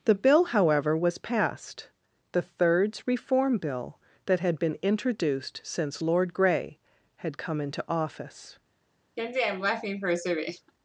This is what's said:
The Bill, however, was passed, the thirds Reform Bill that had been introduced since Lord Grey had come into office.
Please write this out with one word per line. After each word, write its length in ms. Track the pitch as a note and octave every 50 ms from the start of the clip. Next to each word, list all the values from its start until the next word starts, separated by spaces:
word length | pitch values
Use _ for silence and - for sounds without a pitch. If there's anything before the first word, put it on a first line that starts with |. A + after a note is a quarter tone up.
| _
The 100 | - G#3
Bill, 300 | G3 - C4 C#4+ D#4+ F4+
however, 520 | - - G#3+ F#3 D#3 D3+ D3 C#3 D#3 D#3
was 200 | D#3+ F3 F3 E3+
passed, 720 | - - - B3 A3 F3 C#3 - - - - - - - - _ _ _ _ _ _ _ _
the 100 | - F3
thirds 640 | E3 _ _ - F3 E3+ E3+ F3 G3 G#3+ - - -
Reform 520 | - B3+ A#3+ - - C4 B3+ C4+ C4+ B3+
Bill 400 | G3+ - D3+ C3 B2 B2 D3 - _ _ _ _ _ _
that 140 | - F#3 E3+
had 180 | F3 F3+ E3
been 200 | - E3+ D#3+ D3+ -
introduced 800 | - G3 G#3+ G#3 - B3+ A#3 - E3+ D3+ C3+ C3+ - - _ - -
since 380 | - - - D#3 C#3+ - -
Lord 340 | E3 D#3+ E3+ F3+ F#3 F3+
Grey 460 | - - F#3+ F#3 E3+ C3+ - - - _ _ _ _ _ _ _ _
had 220 | _ - E3 - -
come 220 | - - D#3 D3+
into 240 | D3 C#3+ C#3+ - - -
office. 720 | E3 E3 D#3 D3 - - C3+ C#3+ - - - - - _ _ _ _ _ _ _ _ _ _ _ _ A#3 A3+ B3 B3 C4 A#3 G#3 G3+ F#3 F#3+ G3 A3+ - - G3+ G3 G3 G3 F3+ F3 F3 F3 F3+ F3 D#3 - E3+ F3 - _ _ _ _